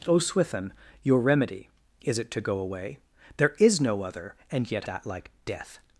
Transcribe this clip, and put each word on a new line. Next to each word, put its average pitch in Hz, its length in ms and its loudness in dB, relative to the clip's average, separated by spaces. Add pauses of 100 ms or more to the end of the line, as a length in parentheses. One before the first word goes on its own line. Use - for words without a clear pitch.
O 175 100 6
Swithin, 160 560 -2 (300)
your 131 160 4
remedy 120 500 0 (340)
is 117 160 -2
it 113 120 -8
to 117 100 -6
go 101 180 -2
away? 95 400 -8 (380)
There 147 220 2
is 208 220 6
no 107 220 0
other; 92 340 -10 (140)
and 127 200 -2
yet 107 160 -4
that 92 200 -8
like 92 260 -10 (140)
death!' - 340 -10 (200)